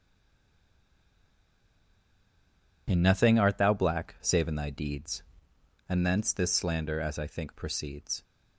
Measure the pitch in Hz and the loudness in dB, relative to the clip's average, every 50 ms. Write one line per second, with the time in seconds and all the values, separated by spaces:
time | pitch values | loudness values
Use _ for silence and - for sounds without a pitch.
0 | _ _ _ _ _ _ _ _ _ _ _ _ _ _ _ _ _ _ _ _ | _ _ _ _ _ _ _ _ _ _ _ _ _ _ _ _ _ _ _ _
1 | _ _ _ _ _ _ _ _ _ _ _ _ _ _ _ _ _ _ _ _ | _ _ _ _ _ _ _ _ _ _ _ _ _ _ _ _ _ _ _ _
2 | _ _ _ _ _ _ _ _ _ _ _ _ _ _ _ _ _ - 92 87 | _ _ _ _ _ _ _ _ _ _ _ _ _ _ _ _ _ 0 2 4
3 | 87 95 92 - - 113 113 117 104 101 101 - 98 101 107 95 95 85 82 85 | 6 4 6 6 4 4 6 6 4 2 2 4 2 2 2 2 0 0 0 -2
4 | 87 - - - - - 95 85 78 80 78 76 73 73 69 - 76 71 73 71 | -6 -8 -16 -10 -4 0 0 2 2 0 -2 -4 -4 -6 -6 -6 -4 -4 -4 -6
5 | 73 - - - - - - - _ _ _ _ _ _ _ _ _ - 92 90 | -8 -10 -12 -12 -14 -20 -20 -20 _ _ _ _ _ _ _ _ _ -2 0 0
6 | 90 90 92 101 107 - - - 90 87 - - - 87 82 80 78 76 78 78 | 2 2 0 0 -2 -2 -2 -2 -2 -2 -2 -2 -2 -2 -4 -4 -4 -4 -4 -4
7 | 78 76 71 - 76 73 - - 80 71 _ - - 78 - - 78 71 69 73 | -4 -4 -4 -6 -8 -6 -6 -8 -10 -10 _ -10 -10 -8 -6 -8 -8 -8 -10 -12
8 | _ - - - _ _ _ _ _ _ _ | _ -10 -10 -10 _ _ _ _ _ _ _